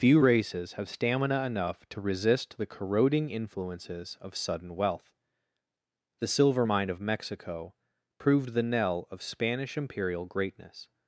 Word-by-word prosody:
Few 135 Hz, +5 st, +9 dB
races 115 Hz, -, +4 dB
have 100 Hz, -3 st, -6 dB
stamina 135 Hz, +5 st, +1 dB
enough 100 Hz, -9 st, -3 dB
to 105 Hz, -, -9 dB
resist 105 Hz, +6 st, +1 dB
the 105 Hz, -, -3 dB
corroding 135 Hz, +10 st, +2 dB
influences 90 Hz, -5 st, -7 dB
of -, -, -11 dB
sudden 85 Hz, +1 st, -4 dB
wealth. 100 Hz, -4 st, -1 dB, 1.1 s
The -, -, -2 dB
silver 135 Hz, -4 st, +5 dB
mine 100 Hz, -3 st, +2 dB
of 90 Hz, 0 st, -5 dB
Mexico 100 Hz, -5 st, -5 dB, 0.4 s
proved 140 Hz, -4 st, +3 dB
the 120 Hz, -1 st, +3 dB
knell 110 Hz, -7 st, 0 dB
of 95 Hz, -, -12 dB
Spanish 125 Hz, +5 st, -2 dB
imperial 95 Hz, -11 st, -3 dB
greatness. 95 Hz, +1 st, -6 dB
105 Hz, 135 wpm, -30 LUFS, 90-125 Hz, 1.1 s, Few